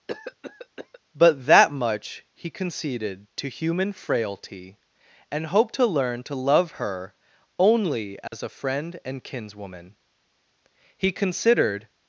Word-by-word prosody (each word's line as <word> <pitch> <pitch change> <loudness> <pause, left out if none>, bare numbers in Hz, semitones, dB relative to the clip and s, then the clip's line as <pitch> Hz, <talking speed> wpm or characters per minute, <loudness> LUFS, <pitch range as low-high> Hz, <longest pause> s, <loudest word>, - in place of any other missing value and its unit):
But 155 -7 +5
that - - +9
much 115 -6 -4
he 170 - -10
conceded 120 - -6
to 140 - -5
human 170 +8 -2
frailty, 100 - -5 0.5
and 155 +2 -4
hoped 220 +7 +2
to 255 - +3
learn 125 - -1
to 145 -1 -8
love 140 +6 +3
her 95 -2 -7 0.4
only 175 - +2
as - - -10
a - - -6
friend 145 +6 -5
and 130 0 -8
kinswoman. 100 -6 -12 1.0
He 190 0 +1
considered 180 - +1
135 Hz, 115 wpm, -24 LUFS, 105-175 Hz, 1.0 s, that